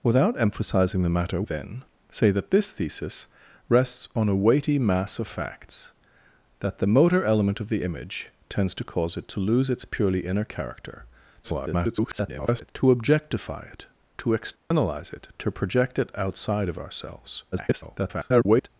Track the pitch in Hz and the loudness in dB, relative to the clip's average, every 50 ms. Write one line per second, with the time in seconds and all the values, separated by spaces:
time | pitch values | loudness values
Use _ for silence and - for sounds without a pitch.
0 | - 120 113 127 156 214 254 - 117 101 - - - - - 95 92 92 - 92 | 2 4 4 4 4 2 2 2 0 0 0 0 -4 0 2 2 2 2 2 0
1 | 90 85 85 87 87 85 92 87 104 - 78 76 - - 90 127 - _ _ _ | 0 2 2 0 0 0 -2 -4 -2 -4 -4 -8 -6 -10 -12 -14 -14 _ _ _
2 | _ _ - - 127 104 95 98 - _ - 208 202 - - - 92 73 - - | _ _ -2 2 2 4 4 2 0 _ 2 2 2 2 -2 -4 -4 -4 -2 -6
3 | 78 - - - - _ _ - - - - - _ _ 120 123 127 - - - | -6 -8 -8 -10 -14 _ _ -20 -20 -20 -20 -20 _ _ 4 4 4 2 -4 -8
4 | - - _ 117 110 104 98 98 98 110 127 147 - - 147 139 127 104 92 92 | -10 -6 _ 0 2 2 2 4 6 4 4 4 2 0 0 2 2 2 2 2
5 | 98 107 - - 113 - - - 76 - - - - - - - - - _ _ | 0 -2 -4 -4 -6 -6 -6 -8 -8 -8 -10 -14 -16 -14 -14 -14 -14 -18 _ _
6 | _ _ _ _ _ _ _ _ _ _ _ _ - 101 - - - 101 107 131 | _ _ _ _ _ _ _ _ _ _ _ _ -6 -6 -2 0 2 4 6 6
7 | 165 175 175 185 160 107 110 107 101 101 98 - 110 110 113 95 80 90 82 65 | 6 6 4 2 2 2 2 2 2 2 0 -2 -4 -4 -2 -2 -2 -4 -4 -6
8 | - 95 - - - - _ _ _ _ - - 98 92 - - - - - 90 | -8 -10 -10 -12 -12 -14 _ _ _ _ -2 0 0 0 -2 -6 -8 -4 -2 -2
9 | 82 85 - - - - - 104 95 101 113 127 135 131 127 - - - - - | -2 -2 -4 -8 -10 -6 -6 -2 0 2 2 2 2 0 -2 -4 -6 -10 -2 0
10 | 107 95 95 92 80 87 95 104 107 _ - - 73 60 58 - - - - - | 0 2 2 0 -2 -2 -2 -2 -2 _ -6 -8 -8 -8 -10 -12 -16 -16 -16 -16
11 | - - - _ _ _ _ - - - 82 69 65 71 82 87 87 113 - - | -20 -20 -20 _ _ _ _ -14 -6 -4 -4 -4 -2 -2 0 0 0 0 0 -2
12 | 120 - - - 104 - 62 67 82 113 120 - - _ _ - - 131 127 120 | -2 -2 -2 -6 -6 -6 -6 -6 -2 -2 -2 -2 -6 _ _ 2 4 4 4 4
13 | 110 135 151 151 - - - 104 - - 76 76 - - - - - _ _ _ | 4 2 2 2 2 -4 -6 -6 -6 -8 -10 -10 -12 -16 -18 -18 -20 _ _ _
14 | _ _ _ - - 113 113 107 - - - _ _ _ 170 160 113 85 71 73 | _ _ _ -6 0 0 0 0 -2 -6 -8 _ _ _ 0 2 2 0 -2 -6
15 | 85 - - - - - - - - - - - 104 95 - 123 127 127 - - | -10 -12 -14 -16 -16 -20 -18 -4 -4 -4 -2 -2 -4 0 2 2 2 2 0 -2
16 | 120 - - - 98 95 90 - - - 104 104 101 87 82 78 - - - - | -2 -2 -4 -4 -4 -4 -4 -4 -4 -2 0 0 0 -2 -4 -6 -10 -10 -10 -10
17 | - - 85 - - - - - - _ - 92 - - - - - - - - | -10 -10 -14 -14 -14 -12 -12 -14 -10 _ -8 -4 0 -2 -2 -2 -4 -12 -6 -6
18 | 98 - - 87 - - 127 123 120 98 110 - - - _ | -6 -4 -4 -8 0 4 4 4 6 6 6 4 4 0 _